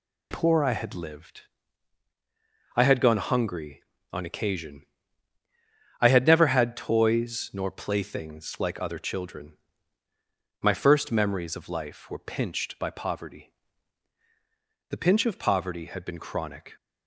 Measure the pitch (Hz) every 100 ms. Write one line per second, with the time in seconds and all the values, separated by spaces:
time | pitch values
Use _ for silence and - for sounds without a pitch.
0 | _ _ _ - 165 165 139 113 104 90
1 | 82 76 - - - _ _ _ _ _
2 | _ _ _ _ _ _ _ - 131 127
3 | 120 110 - 123 113 87 76 73 _ _
4 | _ 92 87 - 104 92 80 71 _ _
5 | _ _ _ _ _ _ _ _ _ _
6 | 120 131 131 160 151 131 120 113 - 113
7 | 110 117 120 117 - 98 95 - - 104
8 | 95 - 78 78 - - 90 - 90 82
9 | - 98 90 76 76 _ _ _ _ _
10 | _ _ _ _ _ _ 104 98 139 147
11 | - 113 104 98 85 82 - 85 76 -
12 | - 85 - - 110 - - - 90 -
13 | 95 85 80 80 - _ _ _ _ _
14 | _ _ _ _ _ _ _ _ _ -
15 | 170 214 240 - - 98 90 85 80 95
16 | - 85 - 87 78 71 - - _ _